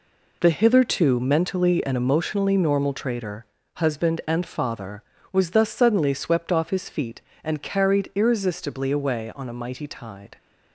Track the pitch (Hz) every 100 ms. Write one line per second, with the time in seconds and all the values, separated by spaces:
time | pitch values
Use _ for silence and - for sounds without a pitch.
0 | _ _ _ _ 175 156 220 254 247 -
1 | 151 123 131 151 180 180 180 175 - 123
2 | 127 151 - 202 196 196 165 143 143 135
3 | 135 120 110 104 - _ _ - 160 147
4 | 165 165 - 165 175 - 127 - 95 104
5 | _ _ _ 185 170 220 220 - 240 208
6 | 143 139 - 170 - 170 160 190 - -
7 | 117 - _ _ 156 151 - 196 196 202
8 | - 202 226 226 190 - - 131 135 143
9 | 139 117 110 - 131 120 120 131 139 -
10 | 117 98 101 - _ _ _